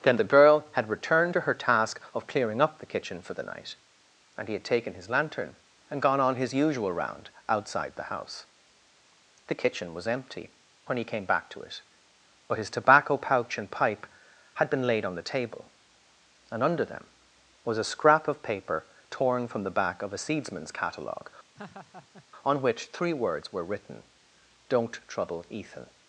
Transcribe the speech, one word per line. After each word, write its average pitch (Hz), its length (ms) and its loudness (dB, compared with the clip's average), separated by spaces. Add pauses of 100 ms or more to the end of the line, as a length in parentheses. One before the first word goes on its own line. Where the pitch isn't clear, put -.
Then 123 140 8
the 113 60 2
girl 147 480 8
had 110 180 0
returned 165 460 2
to 180 80 2
her 131 140 0
task 110 460 2 (140)
of 113 120 -4
clearing 117 340 0
up 156 180 2
the - 80 -14
kitchen 90 340 -6
for - 140 -12
the - 80 -8
night - 320 -12 (600)
and 107 100 -8
he 107 80 -4
had 92 100 -6
taken 117 300 0
his 92 140 -16
lantern 127 480 -2 (340)
and 143 120 -4
gone 139 180 4
on 131 160 4
his 127 160 0
usual 135 400 2
round 73 380 -6 (180)
outside 95 480 -2
the - 140 -10
house. - 340 -10 (1040)
The - 60 -4
kitchen - 380 -4
was 87 140 -8
empty 113 440 -6 (360)
when 131 100 -4
he 117 80 -4
came 107 200 -8
back 92 260 0
to - 120 -14
it; - 200 -16 (640)
but 110 120 -2
his 104 120 -6
tobacco 135 460 6
pouch 123 420 0
and 104 100 -8
pipe - 380 -2 (480)
had - 140 0
been 131 180 0
laid 110 180 2
on 90 120 -4
the 85 120 -10
table, - 440 -6 (800)
and 113 100 -2
under 151 220 2
them - 220 -12 (580)
was 113 140 0
a 107 120 -2
scrap 156 380 4
of 143 140 -6
paper 92 420 -4 (260)
torn 123 380 0
from 104 160 -4
the 92 100 -4
back 92 280 0
of 101 100 -6
a 98 60 -8
seedsman's 110 520 -6
catalogue, 73 600 -8 (1120)
on 139 180 0
which - 240 0
three 175 260 -2
words 98 400 -4
were 90 120 -4
written: 85 380 -10 (680)
"Don't 117 380 0
trouble, 85 420 -6
Ethan." 92 380 -12 (220)